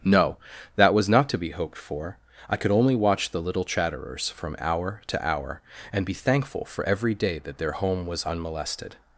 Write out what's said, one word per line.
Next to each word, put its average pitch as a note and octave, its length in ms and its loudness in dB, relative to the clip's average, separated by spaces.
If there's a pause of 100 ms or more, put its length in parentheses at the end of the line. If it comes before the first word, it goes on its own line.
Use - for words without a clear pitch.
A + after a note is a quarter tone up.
No, F#2+ 340 6 (380)
that G2 180 6
was G#2 140 4
not B2+ 220 6
to - 80 -2
be E2+ 140 -6
hoped E2 260 -8
for. D2+ 400 -8 (320)
I G#2 80 0
could G2+ 140 0
only B2 240 6
watch G#2 340 2
the F2 120 -2
little F2+ 220 -2
chatterers D2+ 680 -4
from - 300 -8
hour F2 480 -2
to - 180 -4
hour C#2+ 360 -2 (320)
and G2+ 120 0
be F#2+ 80 -4
thankful - 520 -2
for - 180 -6
every G#2+ 300 0
day F#2+ 260 -2
that D2+ 180 -10
their D#2+ 160 -2
home F#2 320 -2
was F2 200 -6
unmolested. E2 680 -6 (240)